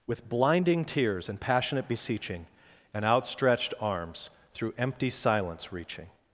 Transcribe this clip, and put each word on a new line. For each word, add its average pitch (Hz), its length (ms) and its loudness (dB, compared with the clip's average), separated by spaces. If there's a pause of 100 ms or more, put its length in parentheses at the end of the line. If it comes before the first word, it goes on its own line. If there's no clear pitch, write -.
"With 117 200 -4
blinding 160 580 4
tears 107 440 0
and 101 100 -8
passionate 127 480 0
beseeching, 104 600 -4 (460)
And 107 120 -2
outstretched 123 760 4
arms 87 500 -4 (240)
through 113 240 -4
empty 131 320 0
silence 101 640 0
reaching." 85 360 -10 (260)